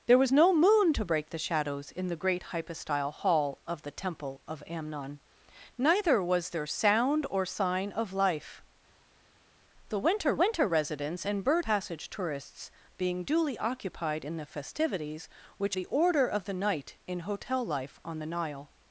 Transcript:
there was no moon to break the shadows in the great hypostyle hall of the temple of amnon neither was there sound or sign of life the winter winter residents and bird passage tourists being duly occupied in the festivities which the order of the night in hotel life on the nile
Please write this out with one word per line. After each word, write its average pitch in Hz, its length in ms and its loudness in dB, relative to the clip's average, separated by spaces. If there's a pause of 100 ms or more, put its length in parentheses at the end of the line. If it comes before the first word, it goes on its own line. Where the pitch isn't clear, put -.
there 247 100 8
was 254 140 4
no 320 220 8
moon 359 400 6
to 220 120 0
break 156 240 0
the - 80 -6
shadows 147 540 -2
in 185 160 -4
the 175 80 0
great 180 280 0
hypostyle 151 680 -4
hall 151 560 0
of 165 160 -6
the 147 80 -8
temple 147 560 -6
of 151 180 -8
amnon 151 540 -8 (580)
neither 302 460 2
was 180 260 0
there 156 160 -2
sound 247 640 0
or 190 160 0
sign 190 460 -2
of 208 200 -4
life 190 520 -2 (1200)
the 208 120 -2
winter 302 360 2
winter 330 340 2
residents 156 580 0
and 196 200 -2
bird 320 200 2
passage 202 480 -2
tourists - 640 -6 (260)
being 180 280 -2
duly 302 340 0
occupied 175 680 -4
in 165 120 -4
the 151 100 -6
festivities 160 840 -4 (300)
which 202 180 -2
the 185 140 -2
order 302 400 2
of 196 180 -2
the 196 100 -4
night 185 420 -4 (100)
in 180 120 -4
hotel 208 440 -4
life 143 400 -4
on 160 180 -8
the 156 80 -6
nile 151 440 -6 (180)